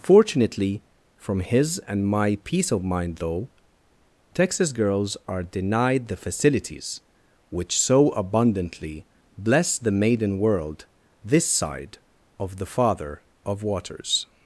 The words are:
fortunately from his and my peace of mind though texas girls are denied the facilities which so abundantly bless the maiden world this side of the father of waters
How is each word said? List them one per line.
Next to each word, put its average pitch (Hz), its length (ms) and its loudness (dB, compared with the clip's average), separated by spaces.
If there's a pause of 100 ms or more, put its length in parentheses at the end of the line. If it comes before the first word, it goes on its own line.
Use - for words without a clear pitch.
fortunately 113 800 4 (340)
from 98 260 -4
his 147 460 0
and 101 200 -2
my 104 360 0
peace - 280 -2
of 101 120 0
mind 87 340 -2
though 85 320 -4 (840)
texas 180 380 0
girls 101 460 0 (100)
are 92 160 -4
denied 113 640 -2
the 92 100 -6
facilities - 840 -2 (480)
which 87 280 -4
so 143 340 4
abundantly 95 960 -2 (320)
bless 120 400 0
the 113 140 0
maiden 104 480 2
world 90 460 -2 (380)
this 135 240 2
side 69 520 -4 (400)
of 95 180 -6
the 95 80 -6
father 90 560 -2 (240)
of 101 160 -4
waters - 640 -4 (200)